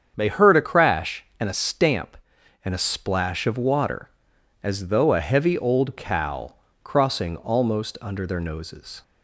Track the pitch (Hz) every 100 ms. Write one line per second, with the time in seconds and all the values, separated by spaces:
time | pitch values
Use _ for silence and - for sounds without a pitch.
0 | _ - 107 - 202 160 - 170 156 82
1 | 85 - _ _ 104 92 - - 160 107
2 | - - _ _ _ _ 95 90 - -
3 | - 92 90 92 123 117 127 143 131 -
4 | - _ _ _ _ _ 104 98 90 107
5 | 151 87 78 135 170 175 123 127 131 -
6 | - 85 76 67 60 _ _ _ - 143
7 | 135 - 87 85 110 120 120 107 110 -
8 | 107 98 92 90 85 78 80 - - -
9 | _ _